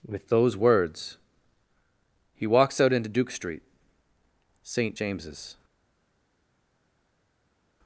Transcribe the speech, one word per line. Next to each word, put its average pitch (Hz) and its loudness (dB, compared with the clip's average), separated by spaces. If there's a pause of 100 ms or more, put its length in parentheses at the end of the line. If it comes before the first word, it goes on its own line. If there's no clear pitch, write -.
With 104 -10
those 117 4
words, 101 2 (1160)
he - -6
walks 127 2
out 131 4
into 117 -2
Duke 120 -2
Street, 80 -10 (1000)
Saint - -6
James's. 87 -10 (2250)